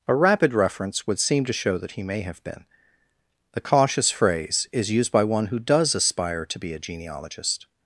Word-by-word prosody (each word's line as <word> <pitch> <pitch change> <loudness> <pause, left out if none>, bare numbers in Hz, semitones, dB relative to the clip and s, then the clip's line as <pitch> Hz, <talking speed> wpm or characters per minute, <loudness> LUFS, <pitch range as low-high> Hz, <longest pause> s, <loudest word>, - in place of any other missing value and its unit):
A - - +3
rapid 180 -6 +4
reference 95 -1 -1
would 105 -4 -2
seem 140 -2 +2
to 120 - -3
show 100 -4 -1
that - - -11
he 105 - -10
may 100 +2 -5
have 90 -4 -12
been - - -13 0.9
the - - -6
cautious 135 -1 +3
phrase 80 -3 0
is - - -2
used 120 +2 +1
by 105 - +4
one 110 0 -1
who 120 - -4
does 145 +5 +3
aspire 85 -2 0
to - - -7
be 85 -3 -9
a 80 - -11
genealogist. 85 0 -7
105 Hz, 200 wpm, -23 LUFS, 90-130 Hz, 0.9 s, rapid